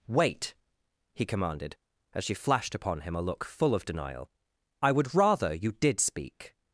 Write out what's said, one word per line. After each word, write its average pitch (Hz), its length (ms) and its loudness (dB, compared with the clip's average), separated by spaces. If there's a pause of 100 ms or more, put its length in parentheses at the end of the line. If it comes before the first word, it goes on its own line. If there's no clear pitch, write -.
Wait!" 127 480 0 (580)
he - 120 -2
commanded, 82 500 -4 (380)
as 92 100 -4
she 107 100 -4
flashed - 400 0
upon 82 280 -6
him 85 140 -6
a 85 60 -2
look 87 220 -4
full 143 320 0
of 95 100 -2
denial, 69 440 -8 (520)
"I 139 100 4
would 135 240 2
rather 185 400 4
you 101 180 -2
did 135 280 2
speak. - 560 -6 (180)